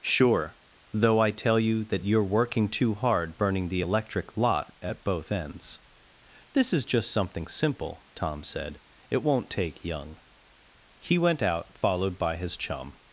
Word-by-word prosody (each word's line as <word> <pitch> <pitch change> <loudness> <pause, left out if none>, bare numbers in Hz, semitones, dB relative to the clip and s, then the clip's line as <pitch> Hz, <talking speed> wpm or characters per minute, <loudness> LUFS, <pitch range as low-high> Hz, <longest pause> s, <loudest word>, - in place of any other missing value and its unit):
"Sure, 125 -3 +4 0.4
though 110 +1 +4
I 110 -1 +5
tell 110 +2 +2
you 110 0 +2
that 95 -4 -3
you're 110 +1 +4
working 110 +2 +2
too 110 0 +1
hard 100 -9 0
burning 95 -3 0
the 90 0 -1
electric 110 +5 -2
lot - - +1
at - - -7
both - - -2
ends." - - -6 0.7
"This 260 -7 +4
is 145 -9 +3
just 120 -1 +1
something 90 -6 -1
simple," 145 - -1
Tom 75 -2 -4
said. - - -5 0.3
"It - - +1
won't 140 -5 +1
take 85 -7 -3
young." 80 -2 -8 0.8
He 175 +1 +2
went 170 -6 +3
out, 85 -4 -1
followed 90 0 0
by 80 0 -1
his 90 0 -5
chum. 65 +1 -6
105 Hz, 160 wpm, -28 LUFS, 90-115 Hz, 0.8 s, I